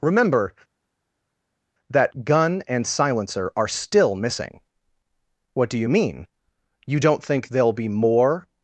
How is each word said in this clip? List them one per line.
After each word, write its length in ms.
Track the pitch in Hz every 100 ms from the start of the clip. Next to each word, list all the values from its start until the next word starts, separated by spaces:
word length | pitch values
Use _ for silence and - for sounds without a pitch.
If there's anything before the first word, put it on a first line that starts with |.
Remember, 520 | 147 208 226 131 98 _ _ _ _ _ _ _ _ _ _ _ _ _ _
that 360 | 139 123 131
gun 380 | 117 151 165 185 -
and 200 | 123 117
silencer 640 | - 143 117 101 98 92
are 120 | - 107
still 480 | - - 208 147
missing!" 460 | 98 117 - 85 - _ _ _ _ _ _ _ _ _
"What 160 | - 120
do 80 | 117
you 120 | 113
mean?.... 400 | 185 147 65 - _ _ _ _ _
You 140 | - 147
don't 260 | 151 147
think 240 | - 139 -
there'll 260 | 123 117
be 160 | 110 110
more 580 | 104 113 117 131 170 - _